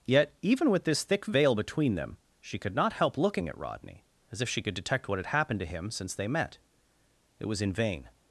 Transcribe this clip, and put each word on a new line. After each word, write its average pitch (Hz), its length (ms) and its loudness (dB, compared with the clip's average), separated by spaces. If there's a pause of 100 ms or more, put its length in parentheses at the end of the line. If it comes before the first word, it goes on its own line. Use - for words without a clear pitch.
Yet, 139 360 4
even 254 280 4
with 185 160 4
this 156 180 2
thick 196 220 0
veil 135 300 4
between 110 400 2
them, 65 220 -6 (220)
she - 180 -10
could 98 180 -6
not 202 180 2
help - 240 0
looking 143 300 0
at - 100 -10
Rodney, 53 460 -10 (280)
as 101 100 -6
if 120 80 0
she - 120 -2
could 98 120 -4
detect 127 340 -4
what 98 120 -2
had 92 80 -6
happened 147 320 0
to 92 60 -2
him 82 260 -6
since 95 240 -8
they 101 120 -4
met. 147 300 -4 (800)
It - 60 -8
was 104 160 -2
in 98 120 0
vain. 95 360 -2 (220)